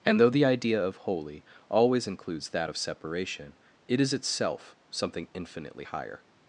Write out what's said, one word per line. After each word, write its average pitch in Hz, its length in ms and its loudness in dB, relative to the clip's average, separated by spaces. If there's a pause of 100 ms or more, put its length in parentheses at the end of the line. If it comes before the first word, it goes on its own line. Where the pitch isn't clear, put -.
And 107 140 4
though 117 100 10
the 143 160 4
idea 117 380 2
of 95 140 -2
holy 78 460 -6 (260)
always 120 380 4
includes 87 420 -8
that 80 220 -2
of 78 80 -10
separation, 80 800 -8 (300)
it 127 140 2
is 139 120 2
itself - 640 -4 (140)
something 87 440 -6
infinitely 82 500 -12
higher. 67 440 -10 (240)